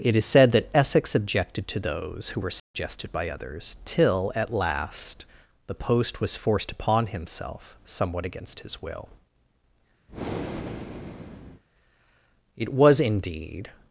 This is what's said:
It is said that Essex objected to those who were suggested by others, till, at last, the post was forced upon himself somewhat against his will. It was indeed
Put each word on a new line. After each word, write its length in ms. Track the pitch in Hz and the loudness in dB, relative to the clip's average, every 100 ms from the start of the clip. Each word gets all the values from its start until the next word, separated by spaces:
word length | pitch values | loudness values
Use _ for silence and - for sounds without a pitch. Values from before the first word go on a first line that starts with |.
It 140 | 123 | 4
is 100 | 110 | 4
said 300 | - 139 127 | 8 8 8
that 160 | 113 - | 6 4
Essex 400 | 151 139 160 - | 4 6 4 4
objected 540 | 123 101 101 - - 98 | 0 2 -2 -2 -6 -6
to 140 | 107 | -6
those 560 | 90 78 85 82 - | -4 -4 -6 -6 -6
who 60 | 113 | -4
were 120 | 92 | -2
suggested 640 | - _ - 82 - - | -4 _ -8 -8 -8 -8
by 160 | 80 85 | -6 -6
others, 480 | 69 60 78 - - | -6 -10 -10 -10 -6
till, 480 | - - 147 92 95 | -4 4 4 4 -2
at 180 | 110 110 | -4 -2
last, 720 | 110 85 73 78 - - - - - _ _ - | -2 0 -2 -6 -8 -10 -12 -16 -20 _ _ -12
the 60 | |
post 460 | 98 - 120 117 - | -8 0 2 2 -2
was 160 | 107 - | -4 -2
forced 360 | - 104 - | 0 0 -2
upon 340 | - - 110 110 | -4 0 2 0
himself 720 | 92 82 - - - - - | -6 -4 -4 -4 -12 -18 -20
somewhat 420 | - - 95 87 92 | -6 -2 -2 -2 -6
against 340 | - 95 - | -10 -8 -8
his 220 | - - | -6 -8
will. 280 | - 50 - - _ _ _ _ _ _ _ _ _ - - - - - - - - - - - - - - - _ _ _ _ _ _ _ _ _ - | -8 -10 -14 -20 _ _ _ _ _ _ _ _ _ -10 -6 -6 -6 -8 -8 -10 -12 -12 -14 -16 -16 -16 -18 -20 _ _ _ _ _ _ _ _ _ -8
It 100 | 120 | -4
was 320 | 131 147 143 | 6 8 8
indeed 720 | 123 104 87 78 78 76 - - _ | 4 0 -2 -8 -10 -12 -14 -18 _